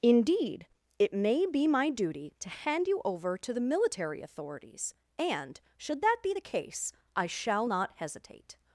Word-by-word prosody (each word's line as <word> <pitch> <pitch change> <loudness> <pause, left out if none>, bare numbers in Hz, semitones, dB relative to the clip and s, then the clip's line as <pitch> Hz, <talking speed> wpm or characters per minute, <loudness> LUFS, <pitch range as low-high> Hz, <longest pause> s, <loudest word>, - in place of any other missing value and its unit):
Indeed, 240 - +5 0.3
it 410 0 +4
may 220 - +4
be 305 -5 +2
my 285 0 +5
duty 155 - -3
to 190 - -8
hand 315 - 0
you 395 0 +2
over 180 -1 -1
to 245 +6 -5
the 245 - -1
military 250 - +1
authorities, 145 -2 -8 0.2
and, 345 +2 -2 0.2
should 300 -2 -5
that 450 +2 +6
be 390 0 +1
the 395 - -2
case, - - -4 0.2
I 190 - +2
shall 210 +6 0
not 190 -4 0
hesitate. 155 - -11
240 Hz, 165 wpm, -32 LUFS, -, 0.3 s, that